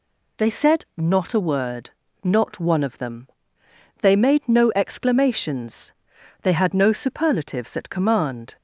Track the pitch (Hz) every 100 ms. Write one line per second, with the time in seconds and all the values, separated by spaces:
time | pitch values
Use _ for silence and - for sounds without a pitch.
0 | _ _ _ - 220 - 294 320 - -
1 | 165 190 180 220 175 143 127 123 - _
2 | _ _ 180 214 - - 165 156 139 -
3 | 120 117 131 _ _ _ _ _ _ _
4 | 196 196 247 294 - 233 240 196 - -
5 | 247 247 277 - - 135 120 - - _
6 | _ _ - _ 185 160 180 190 202 214
7 | 262 - 320 202 - 135 113 - - 180
8 | 196 220 147 120 117 -